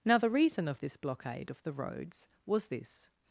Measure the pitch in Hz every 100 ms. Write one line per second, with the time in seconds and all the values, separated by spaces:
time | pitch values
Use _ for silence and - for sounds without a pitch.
0 | 220 233 233 254 320 - 160 131 143 -
1 | 143 127 131 123 - 131 160 139 135 -
2 | 165 - - _ - 214 - 120 110 -
3 | - _ _